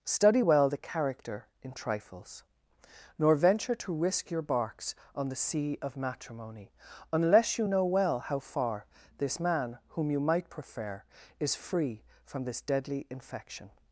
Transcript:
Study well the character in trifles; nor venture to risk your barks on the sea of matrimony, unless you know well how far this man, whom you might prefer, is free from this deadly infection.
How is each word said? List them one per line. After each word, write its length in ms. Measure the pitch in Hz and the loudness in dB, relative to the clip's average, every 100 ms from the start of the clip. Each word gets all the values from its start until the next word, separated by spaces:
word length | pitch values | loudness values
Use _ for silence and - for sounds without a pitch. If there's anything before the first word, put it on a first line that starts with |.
Study 380 | - - 208 240 | -4 4 6 6
well 300 | 196 147 139 | 6 6 4
the 80 | 143 | 0
character 680 | - 170 139 127 - 107 - _ | -6 -2 -2 -4 -8 -10 -12 _
in 120 | 131 | -14
trifles; 680 | 127 - 107 - 92 - - _ _ _ _ - - - - | -8 -4 -4 -6 -18 -16 -20 _ _ _ _ -20 -20 -20 2
nor 180 | 156 151 | 4 6
venture 400 | 175 214 - 233 | 6 4 0 -4
to 180 | - | -4
risk 360 | 156 180 - - | 0 0 -2 -4
your 120 | 165 | -6
barks 540 | 151 127 110 - - - - | 0 0 0 -6 -12 -12 -12
on 140 | - 139 | -6 -4
the 80 | 131 | -4
sea 420 | - 156 147 143 | -4 -2 -2 -4
of 140 | 139 135 | -6 -4
matrimony, 760 | 131 123 - 117 113 110 98 _ - - - | -6 -6 -14 -12 -12 -12 -16 _ -20 -20 -2
unless 460 | 160 165 208 220 - | 2 6 6 6 -2
you 100 | 208 | 0
know 180 | 190 | 2
well 360 | 180 190 190 123 | 2 2 2 0
how 180 | - 139 | -2 -6
far 480 | - 151 120 104 - - - - | -4 -2 -2 -2 -10 -20 -20 -6
this 220 | 139 - | -4 -2
man, 380 | 175 165 120 120 _ | 0 0 -2 -8 _
whom 220 | - 147 | -4 -2
you 100 | 143 | 0
might 300 | 147 170 - | 0 0 -2
prefer, 520 | - - - 104 98 _ - - _ | -14 -12 -8 -8 -8 _ -20 -20 _
is 160 | 147 - | -4 -4
free 460 | - 180 139 107 - - | -4 -2 -2 -4 -16 -20
from 200 | - 135 | -12 -6
this 180 | 127 117 | -6 -6
deadly 440 | - 139 139 139 - | -2 -2 -2 -8 -6
infection. 600 | 127 - 113 - - 98 _ _ | -14 -10 -12 -12 -16 -16 _ _